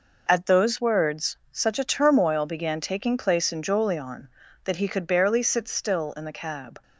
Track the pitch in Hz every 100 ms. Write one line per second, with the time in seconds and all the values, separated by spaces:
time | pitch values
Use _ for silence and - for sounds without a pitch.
0 | _ _ - 180 - 185 226 226 233 214
1 | 156 156 - - _ - 220 220 262 -
2 | 294 277 170 156 151 160 165 156 - 190
3 | 240 247 - 175 - 160 156 202 220 165
4 | 131 120 135 _ - - - 170 196 196
5 | 170 180 196 233 233 240 220 - - 180
6 | 151 - 156 147 165 147 131 139 _